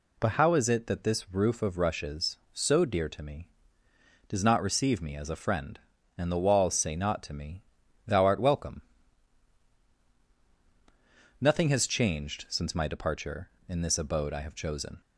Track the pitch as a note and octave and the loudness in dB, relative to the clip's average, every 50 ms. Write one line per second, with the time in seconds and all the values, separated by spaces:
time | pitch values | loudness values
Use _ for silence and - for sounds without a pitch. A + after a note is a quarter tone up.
0 | _ _ _ _ - A2 - - D3+ E3+ F3 D#3 A2+ A#2 A#2 A2+ A2+ - G2+ - | _ _ _ _ 0 0 4 4 4 6 6 4 4 4 2 0 2 -2 -4 0
1 | - A2 A2 - - - F#2 F#2+ G2+ A#2 A2+ - A2 G2+ F2 F2 F2 E2 D#2+ - | 0 0 0 0 -4 -4 0 2 2 2 2 0 -4 -4 0 2 0 0 0 -2
2 | E2+ D2 D2 D#2 - - - _ _ _ _ - - - C#3 E3 F3+ B2+ G2+ E2+ | -6 -8 -4 -2 -2 -2 -4 _ _ _ _ -6 0 2 4 2 2 2 0 -2
3 | D#2+ D2+ - - D2+ D2 C#2+ D#2 F2 _ _ _ _ _ _ _ _ _ _ _ | -2 -2 -6 -10 -12 -10 -12 -12 -14 _ _ _ _ _ _ _ _ _ _ _
4 | _ _ _ _ _ _ - G2 F#2 A2+ A#2 F#2+ F#2+ G2 - - C3+ C3+ B2 F2+ | _ _ _ _ _ _ -4 2 4 4 4 4 2 0 -2 0 2 0 0 0
5 | E2+ D2 C#2+ D2 D2+ E2+ D#2+ - - - G2+ D#2 C#2 - - - _ _ _ _ | -2 -8 -8 -8 -6 -6 -6 -4 -2 -2 -2 -2 -4 -8 -14 -18 _ _ _ _
6 | _ _ _ - F2 F2 F2 F2 F2+ G2 G2+ G2+ F#2+ F2 - - - E2+ D#2 E2+ | _ _ _ -6 -4 -2 0 2 4 4 6 6 4 2 0 -2 -2 -2 -4 -2
7 | G2 G#2 - - - - D2 D2 C#2+ D2+ E2+ F#2+ _ _ _ _ _ _ _ _ | -2 -2 -2 -4 -8 -12 -10 -10 -10 -10 -12 -14 _ _ _ _ _ _ _ _
8 | _ - G#2 F#2+ F#2+ G2 G2+ - A2+ C#3 C#3+ - - - C2 C2+ - _ _ _ | _ 2 4 4 6 6 4 4 2 2 2 0 -4 -12 -12 -14 -18 _ _ _
9 | _ _ _ _ _ _ _ _ _ _ _ _ _ _ _ _ _ _ _ _ | _ _ _ _ _ _ _ _ _ _ _ _ _ _ _ _ _ _ _ _
10 | _ _ _ _ _ _ _ _ _ _ _ _ _ _ _ _ _ _ _ _ | _ _ _ _ _ _ _ _ _ _ _ _ _ _ _ _ _ _ _ _
11 | _ _ _ _ - _ _ _ B2+ C#3+ - - F3 D3 C#3+ A#2+ - - - - | _ _ _ _ -20 _ _ _ 2 2 4 4 4 4 4 2 2 -2 0 2
12 | B2 G2+ D#2+ D2 C#2+ D2+ - - - - - - E2+ D#2+ - E2 D#2 D2+ - - | 2 2 2 -2 -6 -8 -10 -12 -12 -8 -4 -4 -4 -2 0 -2 -2 -2 -2 -2
13 | - D#2+ D2+ - - D#2 - D2+ F2+ _ _ _ _ - F2+ E2+ E2+ E2+ - - | -2 -2 -2 -2 -6 -8 -8 -8 -12 _ _ _ _ -6 -4 -4 0 0 0 -2
14 | D#2+ C#2+ D#2+ D#2 D2 D2 C#2+ C#2+ C#2+ D2+ - - - E2 D2+ D2 - - - - | -2 -2 -2 -2 -2 -2 -4 -6 -8 -10 -10 -8 -6 -6 -6 -6 -8 -10 -12 -16
15 | _ _ _ | _ _ _